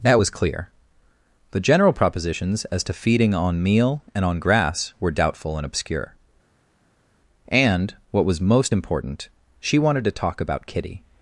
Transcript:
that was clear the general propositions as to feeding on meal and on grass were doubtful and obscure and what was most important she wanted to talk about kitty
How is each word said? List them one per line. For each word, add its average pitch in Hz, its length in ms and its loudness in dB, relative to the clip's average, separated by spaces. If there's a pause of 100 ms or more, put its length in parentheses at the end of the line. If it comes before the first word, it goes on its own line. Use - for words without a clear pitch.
that 123 160 6
was 101 120 4
clear 82 420 -4 (800)
the 98 100 -4
general 170 320 4
propositions 90 720 -2
as 92 200 -4
to - 80 -4
feeding 113 420 2
on 87 280 0
meal 120 400 2 (120)
and 95 100 0
on 87 140 0
grass 90 640 0
were 90 100 0
doubtful 78 460 -2
and 73 80 -6
obscure - 500 -8 (1300)
and 101 440 2 (180)
what 98 140 2
was 87 140 0
most 113 360 2
important 80 580 -4 (300)
she - 180 -2
wanted 147 260 0
to 101 80 0
talk - 280 -6
about - 260 -4
kitty 87 380 -8 (180)